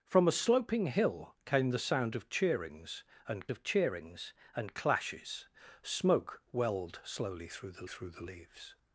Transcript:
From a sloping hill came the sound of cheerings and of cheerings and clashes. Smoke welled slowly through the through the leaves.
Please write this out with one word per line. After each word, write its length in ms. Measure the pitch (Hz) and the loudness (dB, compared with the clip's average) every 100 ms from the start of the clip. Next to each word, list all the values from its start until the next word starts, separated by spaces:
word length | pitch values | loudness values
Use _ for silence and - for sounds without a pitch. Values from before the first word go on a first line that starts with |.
From 220 | _ 190 175 | _ 6 6
a 60 | |
sloping 540 | - - 247 240 233 165 | 4 4 4 4 0 2
hill 480 | 127 196 85 78 _ | 2 2 0 -12 _
came 240 | - 135 131 | 2 2 4
the 100 | 123 | 0
sound 360 | - 143 117 | 0 2 2
of 140 | 113 - | -2 -6
cheerings 720 | - 185 120 80 76 82 - - - - | 0 2 2 -4 -10 -12 -12 -14 -16 -6
and 200 | 104 - | -6 -4
of 140 | 123 | -6
cheerings 680 | - 202 160 87 80 90 - _ - | 0 2 2 0 -10 -14 -16 _ -10
and 180 | - 104 | -8 -6
clashes. 760 | - 151 123 - - - - - _ - - | -2 2 2 0 -10 -12 -12 -14 _ -20 -16
Smoke 580 | - - 185 156 - - _ | -8 0 4 4 2 -14 _
welled 480 | 123 117 98 85 - | 0 0 0 -4 -10
slowly 440 | - - 107 87 85 | -12 -6 -4 -4 -10
through 260 | - 98 | -10 -12
the 120 | 87 | -10
through 280 | 90 - 92 | -12 -10 -12
the 120 | 82 | -10
leaves. 520 | 87 90 80 - - - _ | -12 -12 -18 -18 -18 -20 _